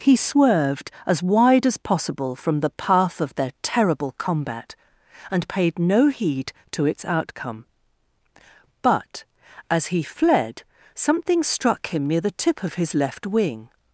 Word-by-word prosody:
He 275 -1 +7
swerved 215 - +3
as 180 -2 +1
wide 240 +7 +5
as 255 - +3
possible 140 -8 -3
from 150 +2 -2
the 155 - +1
path 185 +1 +1
of 155 -4 -4
their 135 -2 -2
terrible 160 - 0
combat, 140 -8 -5 0.6
and 180 -3 -1
paid 175 -4 0
no 200 +11 +4
heed 155 - -2 0.2
to 145 - -1
its 150 - -2
outcome. 125 -9 -5 1.2
But, - - 0 0.4
as 165 -1 +1
he 175 -2 -1
fled, 320 - +1 0.3
something 340 +2 +1
struck 235 - 0
him 145 -3 -1
near 165 +2 +1
the 205 - -1
tip 330 -10 -1
of 180 - -5
his 170 -3 -2
left 145 +6 -2
wing. 180 - -1
175 Hz, 145 wpm, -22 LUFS, 145-225 Hz, 1.2 s, He